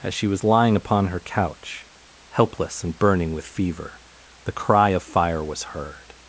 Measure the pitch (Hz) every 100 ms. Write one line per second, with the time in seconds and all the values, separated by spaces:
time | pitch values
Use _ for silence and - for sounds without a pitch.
0 | 95 - 104 98 107 113 117 104 - 104
1 | 98 87 - - 92 - - - - -
2 | - - - - 113 - 76 - 85 82
3 | 104 92 80 80 - - 92 82 78 -
4 | - - - - - - - 104 104 92
5 | - 95 85 82 78 73 - 76 71 -
6 | - -